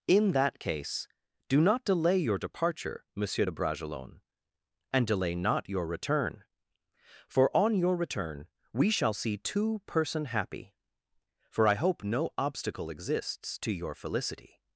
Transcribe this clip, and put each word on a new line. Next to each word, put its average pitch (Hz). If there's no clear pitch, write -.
"In 202
that 135
case, -
do 139
not 214
delay 180
your 123
departure, 92
Monsieur 101
de 92
Bragelonne, 76
and 127
delay 92
not 101
your 92
return, 104
for -
on 214
your 180
return 82
we 156
shall 113
see 104
two 214
person 156
happy; 92
for 110
I 104
hope 139
no 117
obstacle 120
exists 87
to -
your 85
felicity." -